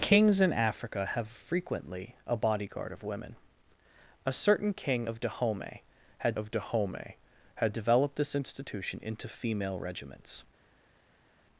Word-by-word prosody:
Kings 205 -1 +8
in 185 -2 +7
Africa 110 -4 0
have 115 -2 -1
frequently 120 - -4
a 120 - +1
bodyguard 105 -2 -1
of - - -12
women. - - -6 0.9
A 135 - +1
certain 210 +6 +5
king 130 -11 0
of 115 0 -4
Dahomey 115 -2 -2 0.4
had - - +1
of 105 0 -4
Dahomey 105 -2 -2 0.4
had 110 -2 +1
developed 120 +6 +4
this 145 0 +1
institution 135 -7 -4
into 110 0 -5
female 100 -5 -2
regiments. 80 -7 -7
115 Hz, 125 wpm, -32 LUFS, 105-140 Hz, 0.9 s, Kings